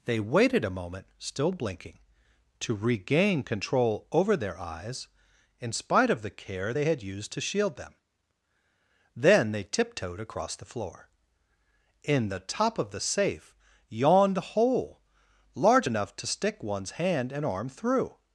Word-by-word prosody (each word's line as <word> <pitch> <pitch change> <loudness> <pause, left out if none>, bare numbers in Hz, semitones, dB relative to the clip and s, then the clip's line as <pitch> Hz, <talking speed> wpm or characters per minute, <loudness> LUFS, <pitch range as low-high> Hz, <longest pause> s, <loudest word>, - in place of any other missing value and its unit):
They 115 -2 0
waited 205 - +4
a 100 - -3
moment, 90 +1 -10
still 145 - -1
blinking, 95 - -8 0.6
to 120 - -2
regain 130 - +2
control 115 +1 -1
over 190 +7 +4
their 95 - -5
eyes - - -9 0.5
in - - -7
spite - - +3
of - - 0
the - - -7
care 95 0 -6
they 150 -1 -1
had 160 -7 +1
used 100 +2 -9
to 145 - -6
shield 200 +6 -1
them. - - -14 1.2
Then 110 - +6
they 105 -2 -4
tiptoed 170 - -3
across 110 +1 -7
the - - -16
floor. - - -10 1.0
In 140 -8 +2
the 95 -2 -6
top 215 - -1
of - - -2
the - - -9
safe 200 - -1 0.3
yawned 185 - +5
a 190 - -1
hole 235 +3 0 0.5
large 260 -1 +6
enough 100 -3 -2
to - - -8
stick 210 - -2
one's 100 -3 -5
hand 160 -7 -1
and 145 +1 -4
arm 130 -2 -4
through! 240 - -1
130 Hz, 155 wpm, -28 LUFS, -, 1.2 s, Then